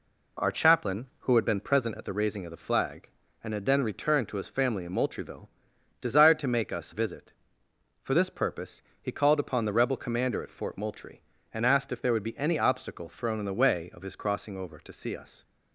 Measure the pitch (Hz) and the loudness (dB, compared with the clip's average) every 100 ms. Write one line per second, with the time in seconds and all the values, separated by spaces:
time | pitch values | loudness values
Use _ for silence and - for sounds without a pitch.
0 | _ _ _ - 98 - 160 165 101 95 | _ _ _ -2 -2 4 4 4 2 -4
1 | 131 _ - 120 107 101 - 139 113 107 | -6 _ 4 4 4 -2 2 2 2 -6
2 | 104 98 107 101 85 82 - 117 80 73 | -4 0 0 -2 -8 -10 0 0 0 -6
3 | - _ _ _ 110 107 101 139 117 - | -18 _ _ _ -4 -2 2 2 2 -2
4 | - 147 110 101 - - 131 104 87 98 | 0 0 0 -4 -4 -2 0 0 -2 0
5 | 143 - 82 71 104 _ _ _ _ _ | 0 -2 -8 -10 -16 _ _ _ _ _
6 | 120 131 156 160 131 120 107 90 - 101 | 0 6 6 6 0 0 0 -6 -6 -4
7 | 110 80 - _ _ _ _ _ _ _ | -4 -4 -16 _ _ _ _ _ _ _
8 | - 135 185 - 95 82 92 - _ _ | 0 2 2 0 -2 -2 -8 -10 _ _
9 | - - 143 147 - 123 107 104 120 131 | -8 2 4 4 2 0 2 2 2 2
10 | - 117 127 98 73 - 104 - 107 - | -2 -2 0 -2 -6 -6 -6 -4 -6 -6
11 | - - _ _ _ 113 120 135 - 123 | -16 -18 _ _ _ -2 2 2 0 -4
12 | 127 113 104 117 147 143 113 131 - - | 0 0 -2 -2 -2 2 2 0 -6 -10
13 | 85 - 117 110 101 98 131 90 87 87 | -12 -6 -4 -2 -2 2 2 2 -6 -10
14 | 92 - 104 101 - 95 90 80 - - | -12 -4 -2 -2 -4 -8 -8 -10 -14 -8
15 | 120 90 - - _ _ _ | -8 -8 -10 -20 _ _ _